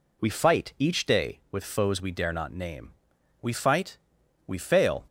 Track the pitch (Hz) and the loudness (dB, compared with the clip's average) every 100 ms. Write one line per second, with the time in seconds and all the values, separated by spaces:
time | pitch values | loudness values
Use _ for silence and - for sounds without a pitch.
0 | _ _ 110 - 160 135 - _ 151 175 | _ _ -4 2 4 4 -2 _ 0 0
1 | - 104 65 - _ 98 - - 101 95 | 2 2 0 -8 _ -8 -4 0 0 0
2 | 95 90 85 82 76 90 87 71 57 _ | -4 -4 -2 -2 -6 -6 -8 -8 -14 _
3 | _ _ _ _ 117 120 139 156 190 - | _ _ _ _ -6 0 2 2 -2 -14
4 | _ _ _ _ - 95 - 180 123 67 | _ _ _ _ -8 -8 2 4 4 0
5 | - | -6